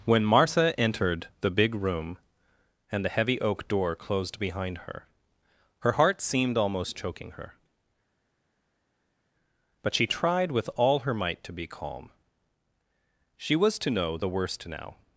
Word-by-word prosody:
When 115 -1 +4
Marcia 160 +8 +5
entered 110 -7 0
the 100 - +1
big 105 +5 +3
room 90 -3 -4 0.7
and 100 -1 -3
the 95 - -3
heavy 125 +3 +2
oak 105 -2 -2
door 90 -5 -1
closed 95 +1 -4
behind 95 -2 -5
her - - -13 0.7
her 120 - +2
heart 175 +6 +4
seemed 130 -3 +1
almost 100 -4 -1
choking - - -9
her, - - -15 2.3
but - - -2
she 115 - +4
tried 175 +4 +1
with 115 -4 -1
all 135 +4 +4
her 135 -1 -2
might 90 -7 -3
to 90 - -13
be 85 -1 -8
calm. - - -11 1.2
She 150 - 0
was 210 +5 +3
to - - -1
know 80 -3 -1
the 95 +3 -3
worst 95 -1 -4
now. - - -12
105 Hz, 145 wpm, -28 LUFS, 95-125 Hz, 2.3 s, Marcia